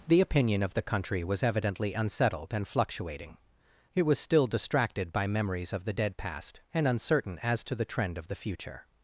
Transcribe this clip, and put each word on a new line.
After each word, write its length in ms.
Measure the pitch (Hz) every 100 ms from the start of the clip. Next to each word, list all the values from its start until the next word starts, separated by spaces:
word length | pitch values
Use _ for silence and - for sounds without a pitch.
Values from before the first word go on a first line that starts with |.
| -
The 140 | 170
opinion 420 | 185 147 120 101
of 100 | 98
the 80 | -
country 420 | - 104 - 95
was 200 | 85 98
evidently 500 | 120 107 101 95 107
unsettled 600 | 110 107 - 120 76 -
and 140 | 107 101
fluctuating. 720 | 127 113 - 87 73 80 82 _ _ _ _ _
It 80 | 180
was 140 | 156 147
still 300 | - 160 127
distracted 640 | 113 - 139 117 - 87
by 160 | 104 98
memories 460 | 107 104 90 90
of 120 | 95
the 80 | 101
dead 240 | 101 107 98
past 440 | 98 76 - - _
and 160 | 165 143
uncertain 500 | 117 - 151 104 85
as 220 | 117 120
to 120 | - 110
the 80 |
trend 320 | 113 - 95 85
of 120 | 82
the 80 | 101
future. 500 | 107 87 - 127 - _